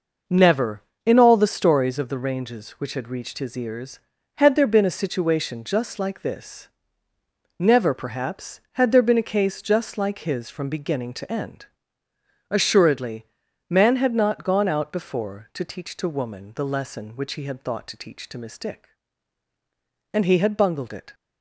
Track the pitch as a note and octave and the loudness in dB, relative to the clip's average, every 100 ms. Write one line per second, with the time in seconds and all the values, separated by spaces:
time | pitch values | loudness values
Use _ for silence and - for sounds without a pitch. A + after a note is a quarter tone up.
0 | _ _ _ F3+ F3+ C3+ A#2 G#2 _ _ | _ _ _ 4 6 4 -2 -6 _ _
1 | - B3 A#3+ A3+ G#3 - F3+ C#3+ B2+ B2+ | 4 6 8 6 4 2 4 4 2 -2
2 | B2+ C3+ C3 C3 B2 A#2 G#2 - C#3 B2 | -6 -4 -4 -4 -6 -12 -16 -10 -8 -8
3 | A2+ B2+ A#2 - C3 B2+ A#2 A2+ C3 - | -6 -8 -8 -8 -8 -6 -8 -8 -12 -18
4 | _ _ _ - D4 C4+ C4+ G#3+ G3 - | _ _ _ 4 4 6 4 4 2 -2
5 | F#3+ - E3 D#3+ - A#2 A2 - - - | -4 -2 0 0 -2 -10 -4 -4 -4 -6
6 | F#3+ F#3+ C#3 G#2 - - - _ _ _ | -6 -4 -8 -8 -14 -20 -20 _ _ _
7 | _ _ _ _ _ _ F#3 A#3+ F3+ B2+ | _ _ _ _ _ _ 4 4 4 -2
8 | A#2+ B2+ C3 G3 - - _ - B3 B3+ | -6 -6 -6 -6 -16 -20 _ 0 4 6
9 | A3+ A#3 A3+ G#3+ G3 - - G#3+ A3+ - | 6 2 2 0 0 -2 0 0 0 -4
10 | G3+ G3+ E3 B2+ A#2 - C#3 D3+ C#3+ C#3 | -4 -4 -4 -4 -6 -8 -6 -6 -4 -4
11 | B2 B2 - A3+ G#2 - - _ _ _ | -4 -10 -8 -6 -6 -12 -20 _ _ _
12 | _ _ _ _ _ G3+ - G#3 E3+ C3 | _ _ _ _ _ -2 2 4 4 2
13 | B2 A2 _ _ _ _ _ F3 A3 C4 | -6 -10 _ _ _ _ _ 4 4 4
14 | B3+ A3+ G#3 - - G3 G#3 D3+ - F3+ | 0 0 0 -2 -2 0 0 -2 -4 -8
15 | - B2+ G#2 G2+ A2 - F3 - E3+ - | -6 -6 -6 -10 -16 -12 -10 -10 -14 -8
16 | F3+ C#3+ A#2 G2 G2 A2+ C#3+ C#3 C3+ - | -6 -4 -6 -10 -12 -8 -4 -4 -6 -10
17 | A2 A#2 C#3 - C#3 C3 - A2+ - - | -12 -10 -8 -8 -10 -8 -6 -8 -10 -16
18 | - - - B2 A2+ - A3 - _ _ | -16 -16 -14 -12 -14 -10 -12 -12 _ _
19 | _ _ _ _ _ _ _ _ _ _ | _ _ _ _ _ _ _ _ _ _
20 | _ G#3+ F3+ F3+ G#3 G#3 G3 D3+ A#2+ G#2+ | _ -2 2 2 2 0 0 0 -8 -12
21 | - _ _ _ | -14 _ _ _